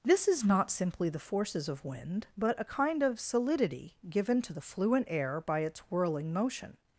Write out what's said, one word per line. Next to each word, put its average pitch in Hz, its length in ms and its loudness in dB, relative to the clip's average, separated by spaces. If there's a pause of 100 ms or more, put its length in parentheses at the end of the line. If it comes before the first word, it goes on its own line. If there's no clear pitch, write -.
This 359 240 6
is 339 160 2
not 196 280 4
simply 175 380 -2
the 151 100 -4
forces 196 500 -4
of 139 160 -8
wind, 135 500 -6
but 220 240 0
a 214 60 -4
kind 294 380 0
of 254 160 0
solidity 247 800 0 (120)
given 202 320 2
to 170 120 -8
the 165 100 -8
fluent 233 480 0
air 147 320 -2
by 156 180 0
its 156 220 -4 (100)
whirling 160 400 0
motion. 214 460 -4 (220)